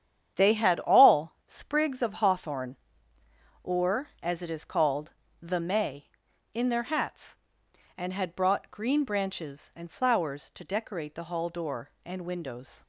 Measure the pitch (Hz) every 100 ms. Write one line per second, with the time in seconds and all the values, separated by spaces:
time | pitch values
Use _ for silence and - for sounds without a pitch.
0 | _ _ _ - 196 220 220 170 - 202
1 | 262 151 160 _ _ - - 302 311 254
2 | 226 190 202 185 - 139 127 139 _ _
3 | _ _ _ _ _ _ - 180 180 220
4 | 294 _ 170 170 170 160 - 185 156 139
5 | 151 _ _ _ 170 175 170 214 170 143
6 | _ _ _ _ _ 233 247 240 233 302
7 | 175 - - - _ _ _ _ _ -
8 | 180 185 180 - 185 196 - - 233 294
9 | 262 202 190 - 151 139 - - 170 -
10 | 254 220 156 143 - - 165 202 - 185
11 | 151 - 165 170 170 175 160 127 120 _
12 | - 185 175 180 143 123 135 -